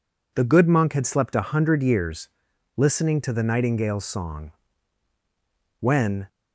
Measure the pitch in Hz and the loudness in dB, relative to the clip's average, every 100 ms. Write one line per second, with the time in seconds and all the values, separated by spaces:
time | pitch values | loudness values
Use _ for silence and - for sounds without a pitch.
0 | _ _ _ - 120 160 170 165 160 143 | _ _ _ -4 4 4 6 4 2 0
1 | 123 139 123 113 98 156 156 156 131 110 | -2 -2 0 -2 -2 -2 0 2 2 0
2 | 85 78 - _ _ _ _ - 147 - | -2 -8 -16 _ _ _ _ 0 0 2
3 | 160 151 131 117 113 117 123 113 110 104 | 0 -2 -2 -2 -2 0 0 -2 -2 -4
4 | - 107 82 76 78 _ _ _ _ _ | -6 -8 -8 -10 -14 _ _ _ _ _
5 | _ _ _ _ _ _ _ _ 117 143 | _ _ _ _ _ _ _ _ 0 0
6 | 110 98 98 _ _ | 0 -2 -8 _ _